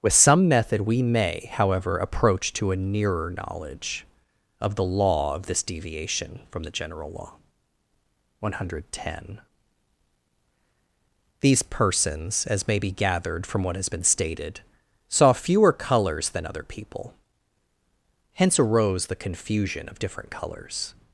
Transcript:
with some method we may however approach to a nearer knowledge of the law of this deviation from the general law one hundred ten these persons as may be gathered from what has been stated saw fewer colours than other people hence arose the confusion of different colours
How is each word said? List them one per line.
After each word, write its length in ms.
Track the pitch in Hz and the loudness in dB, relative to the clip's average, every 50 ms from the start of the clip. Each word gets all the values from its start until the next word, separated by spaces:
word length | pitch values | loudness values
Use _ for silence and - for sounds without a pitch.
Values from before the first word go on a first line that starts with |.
with 120 | - 104 - | 2 4 6
some 340 | - - 143 143 175 190 | 8 8 8 8 6 6
method 340 | 170 139 117 110 - 110 104 | 4 4 4 2 2 -2 -2
we 200 | 98 110 113 123 127 | 0 0 0 2 2
may 460 | 117 117 113 101 85 82 80 - - - | 2 2 2 2 0 -2 -6 -10 -10 0
however 440 | - 104 95 92 95 92 92 92 | 0 2 2 2 0 0 -2 -2
approach 560 | 85 92 - - - - 110 95 92 - - - | -2 -4 -4 0 2 4 4 4 2 -2 -6 -4
to 180 | - 107 95 | -2 -2 -2
a 40 | 95 | 0
nearer 580 | 95 95 98 101 104 104 101 90 82 80 87 - | 0 -2 -2 0 0 0 0 0 -2 -4 -6 -6
knowledge 720 | - - - - 82 80 71 - - - - - - - _ _ _ _ _ _ _ _ _ _ _ | -8 -10 -8 -8 -10 -10 -10 -12 -10 -8 -8 -8 -8 -10 _ _ _ _ _ _ _ _ _ _ _
of 160 | - 107 104 | -4 -4 0
the 80 | - 95 | 0 0
law 520 | 92 92 101 101 95 85 73 73 73 71 | 0 2 2 4 4 4 2 0 -2 -4
of 100 | 87 98 | -6 -6
this 160 | - 90 - | -4 -4 -4
deviation 800 | - - 90 80 78 82 78 76 80 78 - - - - - - - _ | -4 -4 -8 -8 -8 -10 -8 -8 -6 -6 -6 -6 -6 -8 -12 -18 -18 _
from 140 | - 87 80 | -10 -10 -10
the 80 | 78 | -8
general 400 | - - 78 78 82 80 76 76 | -8 -8 -8 -8 -8 -10 -10 -10
law 240 | - - - - - _ _ _ _ _ _ _ _ _ _ _ _ _ _ _ _ _ _ _ _ _ | -10 -12 -14 -14 -18 _ _ _ _ _ _ _ _ _ _ _ _ _ _ _ _ _ _ _ _ _
one 140 | - 104 - | -6 -6 -4
hundred 380 | - 98 87 82 80 - _ | -4 -6 -6 -6 -8 -10 _
ten 480 | - - - 82 80 80 - 98 107 - - _ _ _ _ _ _ _ _ _ _ _ _ _ _ _ _ _ _ _ _ _ _ _ _ _ _ _ _ _ _ _ _ _ _ _ _ _ _ _ | -14 -8 -8 -8 -8 -8 -12 -14 -16 -16 -18 _ _ _ _ _ _ _ _ _ _ _ _ _ _ _ _ _ _ _ _ _ _ _ _ _ _ _ _ _ _ _ _ _ _ _ _ _ _ _
these 200 | 139 139 131 - - | 4 4 4 4 2
persons 840 | - - - 113 95 - - - 80 73 78 80 90 104 - - | -4 0 0 2 2 2 2 0 -2 -2 -6 -6 -4 -4 -4 -2
as 200 | - 110 98 - | -2 -2 -2 0
may 120 | - 107 101 | 0 0 0
be 120 | 101 98 | -2 -4
gathered 540 | 95 - 101 95 90 87 - 87 82 85 92 | -2 0 0 0 0 0 -2 -4 -6 -6 -6
from 180 | - - 104 92 | -4 -2 -2 -2
what 120 | 90 87 | -2 -2
has 140 | 95 92 | -4 -4
been 160 | - - 82 82 | -6 -6 -2 0
stated 580 | - - - 90 80 80 78 73 78 - - - _ _ _ _ _ _ _ _ _ | 0 2 2 0 -2 -2 -6 -8 -10 -12 -14 -20 _ _ _ _ _ _ _ _ _
saw 240 | - - 147 131 120 | 4 8 8 8 8
fewer 380 | - - - 175 208 214 180 | 6 2 2 4 6 6 6
colours 580 | - - - - 131 117 101 92 78 78 - - | 6 2 0 2 2 2 4 2 -2 -4 -6 -4
than 160 | - 90 82 | -6 -6 -6
other 180 | 80 - 78 73 | -6 -10 -10 -12
people 500 | - - 110 104 _ - - - 123 - _ _ _ _ _ _ _ _ _ _ _ _ _ _ _ _ _ _ _ _ _ _ _ _ | -12 -14 -14 -14 _ -12 -12 -12 -12 -16 _ _ _ _ _ _ _ _ _ _ _ _ _ _ _ _ _ _ _ _ _ _ _ _
hence 240 | - 185 185 - | 2 2 4 6
arose 500 | - 135 107 110 113 110 101 92 90 - | 4 4 4 4 4 4 4 2 -2 -4
the 80 | - 92 | -6 -8
confusion 720 | _ - 98 87 - - - 107 107 101 95 - - - - | _ -6 -8 -8 -8 -4 -2 0 0 0 -2 -4 -8 -10 -12
of 100 | 101 - | -8 -6
different 300 | - 92 - - - - | -8 -6 -6 -10 -14 -14
colours 640 | - - - 82 - - - - - - - - - - _ _ | -10 -10 -10 -10 -10 -12 -14 -12 -10 -10 -10 -10 -12 -20 _ _